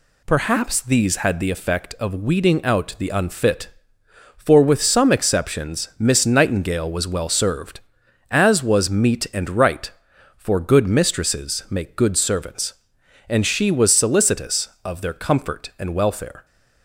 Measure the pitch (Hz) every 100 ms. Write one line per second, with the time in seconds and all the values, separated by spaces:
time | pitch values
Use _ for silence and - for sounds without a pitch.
0 | _ _ - 147 - 226 240 - 123 127
1 | 98 87 101 87 95 90 - 90 - -
2 | 110 92 107 180 185 160 123 104 85 -
3 | 92 98 87 - 120 - - - _ _
4 | _ _ - - - 151 143 143 - 240
5 | 269 156 - 92 - - 76 80 - _
6 | 113 127 117 123 156 110 87 85 82 85
7 | 87 90 82 - 104 71 - - _ _
8 | _ _ _ 127 208 196 120 101 95 98
9 | 117 117 - 98 87 95 127 78 - _
10 | _ _ _ _ - 95 85 135 104 120
11 | 175 - 82 73 71 - - 95 82 -
12 | 117 90 - 95 - - - _ _ _
13 | _ _ - 113 104 - 208 147 110 -
14 | 113 170 208 - 62 - - _ 92 87
15 | 92 - - 143 - - - _ 92 87
16 | 104 - - - _ _ _ _